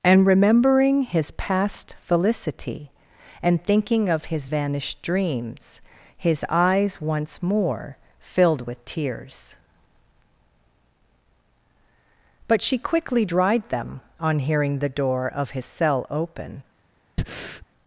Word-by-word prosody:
And 190 Hz, +1 st, +8 dB
remembering 260 Hz, +8 st, +6 dB
his 165 Hz, -, -1 dB
past 195 Hz, +1 st, -2 dB
felicity, 170 Hz, -, -1 dB, 0.5 s
and 175 Hz, -1 st, +2 dB
thinking 210 Hz, 0 st, +2 dB
of 160 Hz, -2 st, 0 dB
his 150 Hz, -5 st, -4 dB
vanished 145 Hz, -1 st, -3 dB
dreams, 165 Hz, -11 st, -3 dB, 0.4 s
his 160 Hz, -3 st, +2 dB
eyes 185 Hz, +3 st, +2 dB
once 155 Hz, +2 st, -3 dB
more 180 Hz, -7 st, -1 dB, 0.2 s
filled 160 Hz, -9 st, +2 dB
with 120 Hz, 0 st, -10 dB
tears. 140 Hz, -5 st, -5 dB, 2.9 s
But 225 Hz, -3 st, +3 dB
she 260 Hz, -, +3 dB
quickly 250 Hz, -5 st, 0 dB
dried 195 Hz, +4 st, +1 dB
them 125 Hz, +1 st, -5 dB, 0.2 s
on 160 Hz, -2 st, +1 dB
hearing 145 Hz, 0 st, 0 dB
the 145 Hz, +1 st, -1 dB
door 130 Hz, -1 st, -1 dB
of 140 Hz, -1 st, -4 dB
his 130 Hz, -2 st, -5 dB
cell 150 Hz, -6 st, +1 dB
open. 155 Hz, -2 st, -6 dB
170 Hz, 105 wpm, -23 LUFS, 145-200 Hz, 2.9 s, And